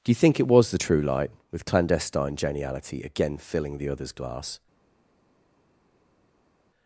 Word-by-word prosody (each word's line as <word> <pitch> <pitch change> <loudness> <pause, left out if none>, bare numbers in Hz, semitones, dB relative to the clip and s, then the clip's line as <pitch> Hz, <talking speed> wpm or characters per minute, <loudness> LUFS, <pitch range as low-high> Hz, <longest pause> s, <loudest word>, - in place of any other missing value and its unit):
"Do 115 - -7
you 120 - +6
think 150 +5 +5
it - - +3
was 120 -3 +7
the 90 - -1
true 80 -4 +2
light?" 70 0 -1 0.2
with - - -10
clandestine 75 -5 0
geniality 70 -2 -5
again 75 -1 -3
filling 70 -3 -6
the 70 0 -5
other's 70 - -7
glass. 65 -1 -9
70 Hz, 140 wpm, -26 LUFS, 70-90 Hz, 0.2 s, was